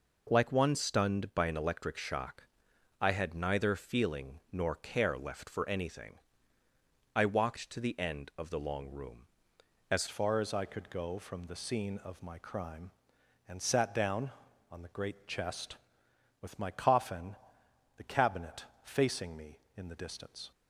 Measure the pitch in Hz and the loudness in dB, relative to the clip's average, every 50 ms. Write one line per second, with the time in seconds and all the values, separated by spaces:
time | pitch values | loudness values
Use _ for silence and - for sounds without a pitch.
0 | _ _ _ _ _ - 117 117 120 - 131 131 135 143 147 - - - - 110 | _ _ _ _ _ 6 6 6 6 6 6 6 6 6 4 2 -2 2 4 4
1 | 101 101 98 101 98 104 _ 90 85 82 80 78 76 85 85 - - 80 - - | 4 4 2 0 0 0 _ 2 2 2 2 2 2 0 0 0 -4 -6 -4 -4
2 | - - 78 69 64 - - - - _ _ _ _ _ _ _ _ _ _ _ | -6 -4 -2 -2 -4 -6 -10 -16 -20 _ _ _ _ _ _ _ _ _ _ _
3 | 98 98 98 101 95 82 85 82 87 92 98 104 101 104 101 - - - - 123 | 4 4 4 4 0 -2 0 -2 0 2 4 4 4 2 2 0 -2 -2 2 2
4 | 117 87 76 71 67 67 69 78 _ _ - 90 85 82 76 - - - - 123 | 2 2 0 -4 -6 -8 -12 -16 _ _ -2 0 2 0 0 -2 -8 -4 0 2
5 | 113 87 69 64 67 71 - - - - - 95 85 - 101 95 90 82 - - | 2 2 2 -2 -4 -8 -8 -8 -14 -6 -4 -4 -2 0 0 -2 -2 -4 -6 -10
6 | 55 52 50 - _ _ _ _ _ _ _ _ _ _ _ _ _ _ _ _ | -14 -14 -16 -20 _ _ _ _ _ _ _ _ _ _ _ _ _ _ _ _
7 | _ _ _ 113 107 104 101 110 110 117 - - - _ - 120 117 120 117 - | _ _ _ 4 4 6 6 4 2 2 -2 -6 -14 _ -8 -4 -2 -2 -2 0
8 | 92 82 76 71 69 - _ - 82 80 82 76 73 73 73 71 69 67 69 69 | -2 -2 -2 -4 -8 -12 _ -10 -6 -4 -4 -4 -2 -2 -4 -4 -6 -8 -10 -10
9 | 69 64 58 57 57 _ _ _ _ _ _ - _ _ _ _ _ _ 95 92 | -10 -10 -12 -16 -20 _ _ _ _ _ _ -20 _ _ _ _ _ _ 0 0
10 | - - - - 104 104 110 110 107 - - 101 98 - - 107 92 - - 92 | 0 -4 -2 0 2 4 4 2 2 0 0 -2 -2 -4 -6 -10 -10 -4 -4 -2
11 | 85 85 90 101 - - 98 90 90 85 87 - - - 123 113 101 101 98 98 | -2 -2 -4 -6 -8 -8 -8 -8 -8 -8 -10 -10 -4 -2 -2 -2 -2 -2 -4 -6
12 | - 95 90 - 92 90 85 82 - - - 107 87 82 80 78 87 92 _ _ | -8 -10 -12 -10 -12 -12 -12 -12 -12 -6 -6 -4 -4 -4 -8 -10 -12 -14 _ _
13 | _ _ _ _ _ _ _ _ _ - 90 92 - - - 123 113 - - 117 | _ _ _ _ _ _ _ _ _ -12 -10 -6 0 2 4 4 2 2 2 2
14 | 104 98 98 107 135 135 - - - - _ _ _ _ 85 85 85 85 _ - | 2 2 2 0 -2 -4 -8 -14 -20 -20 _ _ _ _ -14 -14 -14 -10 _ -4
15 | 101 101 101 - - - - - 90 87 - - - - - - _ _ _ _ | -4 -4 -4 -8 -10 -6 -4 -4 -2 -4 -4 -6 -10 -12 -14 -20 _ _ _ _
16 | _ _ _ _ _ _ _ _ - 92 - - 101 92 - - - 135 131 123 | _ _ _ _ _ _ _ _ -12 -12 -6 -4 -6 -4 -4 4 6 8 8 8
17 | - - 95 85 85 95 107 - - - _ _ _ _ _ _ _ _ _ - | 4 0 -8 -8 -8 -10 -12 -14 -20 -20 _ _ _ _ _ _ _ _ _ -18
18 | - - - 139 127 113 95 90 85 80 - - - - _ _ _ - - - | -14 0 4 4 4 6 4 -2 -8 -8 -12 -14 -16 -18 _ _ _ -2 2 4
19 | 135 123 - - 95 87 80 78 78 76 78 - _ _ _ - 92 85 85 - | 4 4 2 -4 -6 -8 -8 -12 -12 -14 -18 -20 _ _ _ -10 -10 -10 -8 -8
20 | 90 82 - - - - _ - - - _ _ _ | -8 -8 -8 -12 -14 -14 _ -14 -14 -14 _ _ _